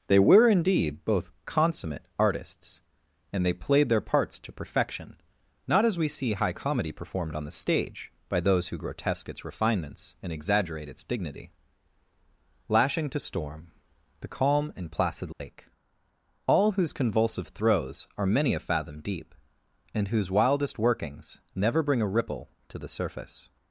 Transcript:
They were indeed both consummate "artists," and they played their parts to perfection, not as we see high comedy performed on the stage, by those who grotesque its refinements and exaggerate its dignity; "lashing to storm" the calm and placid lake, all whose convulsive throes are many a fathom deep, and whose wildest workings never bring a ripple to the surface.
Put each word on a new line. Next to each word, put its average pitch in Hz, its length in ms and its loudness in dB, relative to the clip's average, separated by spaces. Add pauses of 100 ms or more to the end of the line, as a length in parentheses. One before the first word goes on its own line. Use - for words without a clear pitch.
They 98 120 8
were 185 280 8
indeed 165 580 2
both 101 260 0 (140)
consummate 156 600 -2 (100)
"artists," - 640 -2 (500)
and 92 140 0
they 90 80 2
played 139 360 2
their 110 120 4
parts - 380 -2
to - 120 -14
perfection, - 680 -6 (500)
not 185 180 2
as 202 120 0
we 165 100 0
see 123 260 0
high 95 200 0
comedy 92 380 -2
performed 80 440 -6
on 76 100 -4
the 73 60 -8
stage, - 600 -2 (180)
by 90 100 0
those 92 300 2
who 90 80 -6
grotesque 80 520 -4
its - 160 -12
refinements 87 800 -4
and 85 100 -6
exaggerate 80 560 -2
its 64 140 -10
dignity; 82 480 -6 (1160)
"lashing 135 440 2
to 147 80 -4
storm" 78 520 -6 (500)
the - 60 -10
calm 147 480 -2
and 87 160 -8
placid 85 380 -2
lake, - 380 -14 (800)
all 196 260 4
whose 185 200 0
convulsive 113 560 2
throes 87 580 0 (100)
are 101 80 0
many 117 300 2
a 76 40 -2
fathom 78 420 -4
deep, - 340 -6 (580)
and 104 140 0
whose 98 240 0
wildest 135 480 2
workings 80 640 -2 (120)
never 120 300 0
bring 139 180 0
a 104 60 0
ripple 95 420 -2 (200)
to - 100 -8
the - 100 -8
surface. - 640 -6 (180)